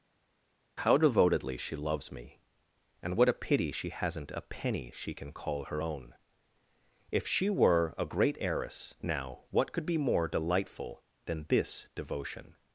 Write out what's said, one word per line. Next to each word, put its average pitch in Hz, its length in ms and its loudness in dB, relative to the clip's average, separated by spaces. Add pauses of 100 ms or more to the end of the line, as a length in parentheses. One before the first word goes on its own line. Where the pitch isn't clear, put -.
(800)
how 120 180 4
devotedly 90 600 4
she - 180 -6
loves 76 380 -2
me. 62 260 -14 (640)
And 92 140 -2
what 120 120 8
a 117 40 2
pity 92 400 0
she - 160 -6
hasn't 85 440 -4
a 95 80 -4
penny 87 540 -6
she - 180 -6
can 71 200 -10
call 71 320 -4
her 78 180 -4
own. 73 340 -4 (960)
If - 140 -2
she - 240 0
were 90 480 4
a 87 80 0
great 104 340 0
heiress, 78 600 -4
now, 67 380 -4 (120)
what 123 200 2
could 156 140 -4
be 165 120 0
more 107 300 2
delightful 82 760 -2 (240)
than 78 220 -4
this - 480 0
devotion? 71 600 -6 (180)